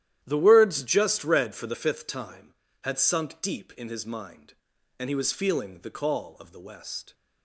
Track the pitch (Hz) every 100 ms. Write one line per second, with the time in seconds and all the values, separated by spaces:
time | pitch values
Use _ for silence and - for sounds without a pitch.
0 | _ _ - 147 185 220 214 143 127 196
1 | 208 - 147 156 117 - 113 117 156 -
2 | - 135 101 98 - _ _ _ 131 143
3 | - 170 156 - 202 151 - - 117 113
4 | 110 113 92 - - _ _ _ _ _
5 | 131 139 127 - 196 160 101 90 113 -
6 | 151 135 92 - 87 90 95 95 - -
7 | - _ _ _